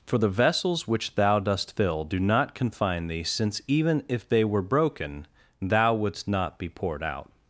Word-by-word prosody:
For 125 Hz, -, +1 dB
the 110 Hz, -2 st, +3 dB
vessels 165 Hz, -, +2 dB
which 110 Hz, 0 st, -1 dB
thou 105 Hz, 0 st, +4 dB
dost 100 Hz, 0 st, -2 dB
fill 85 Hz, -7 st, 0 dB
do 90 Hz, +4 st, -3 dB
not 115 Hz, +8 st, +2 dB
confine 100 Hz, -8 st, -2 dB
thee, 80 Hz, 0 st, -5 dB
since 105 Hz, +4 st, -1 dB
even 155 Hz, +2 st, +2 dB
if 120 Hz, -6 st, -4 dB
they 115 Hz, -2 st, +4 dB
were 105 Hz, -2 st, +1 dB
broken, 90 Hz, -, -1 dB, 0.3 s
thou 110 Hz, +4 st, +4 dB
wouldst 105 Hz, -1 st, -3 dB
not 95 Hz, -6 st, -2 dB
be -, -, -7 dB
poured -, -, -6 dB
out. -, -, -6 dB
105 Hz, 185 wpm, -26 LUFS, 95-115 Hz, 0.3 s, thou